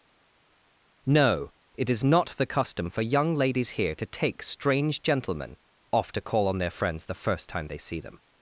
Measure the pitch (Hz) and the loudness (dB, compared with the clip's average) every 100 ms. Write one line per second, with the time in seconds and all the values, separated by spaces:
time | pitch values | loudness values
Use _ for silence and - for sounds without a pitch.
0 | _ _ _ _ _ _ _ _ _ _ | _ _ _ _ _ _ _ _ _ _
1 | - 147 131 82 69 _ _ - 123 113 | 2 6 6 4 -2 _ _ -4 0 2
2 | 135 165 - - 135 - 127 - 87 - | 6 4 4 -2 0 0 -2 -4 -4 -2
3 | 113 139 156 156 131 127 120 - 90 78 | 0 2 2 0 2 2 -2 0 -2 -2
4 | 107 - 147 - - - 143 135 151 147 | -8 -2 -4 -2 -8 -2 0 2 0 -2
5 | - 139 107 80 62 - _ _ _ 117 | 0 0 -2 -6 -6 -14 _ _ _ -2
6 | - - - 113 98 95 87 - 98 82 | 0 -6 -2 0 2 2 -2 -2 -4 -2
7 | - 90 - 87 - 90 76 76 - 82 | -6 -4 -4 -4 -4 -6 -6 -6 -4 -6
8 | - - _ _ | -8 -18 _ _